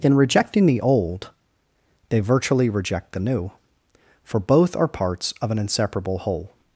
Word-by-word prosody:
In 140 -1 +5
rejecting 140 - +4
the 130 -10 +3
Old, 105 -8 0 0.8
they 115 -2 +2
virtually 125 +2 +2
reject 95 -3 -4
the 95 - -7
New; 100 -2 -3 0.7
for 115 - -3
both 155 - +4
are 165 - +2
parts 90 - -4
of 120 - -2
an 110 - -1
inseparable 100 -3 -2
whole. - - -6
115 Hz, 150 wpm, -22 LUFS, 95-135 Hz, 0.8 s, In